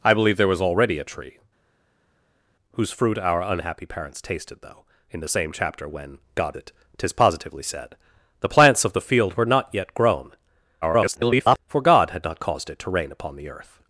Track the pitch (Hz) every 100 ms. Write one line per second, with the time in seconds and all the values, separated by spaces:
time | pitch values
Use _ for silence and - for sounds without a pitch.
0 | 110 107 107 101 98 90 92 90 113 78
1 | 69 - 65 _ _ _ _ _ _ _
2 | _ _ _ _ _ _ _ - 107 -
3 | 117 107 90 85 95 90 85 82 - -
4 | 73 65 - 82 - - - - _ _
5 | _ 87 78 101 80 - 85 - 73 73
6 | 71 69 _ - 78 71 - _ _ -
7 | - - 113 82 78 73 - 71 - -
8 | _ _ _ _ 123 - 147 120 107 -
9 | - 123 98 87 117 131 - 101 92 -
10 | 117 80 - _ _ _ _ _ 80 110
11 | 98 - 120 123 113 131 _ 143 139 151
12 | 82 87 80 80 - 73 - 73 - 90
13 | 71 69 78 71 73 - - _